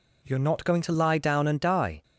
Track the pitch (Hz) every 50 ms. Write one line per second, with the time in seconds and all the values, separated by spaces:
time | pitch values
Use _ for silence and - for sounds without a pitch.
0 | _ _ _ _ _ - 131 131 135 151 - - - - 175 170 160 - 170 160
1 | 165 160 160 160 - 151 147 147 147 151 151 139 - 170 185 180 131 90 78 78
2 | _ _ _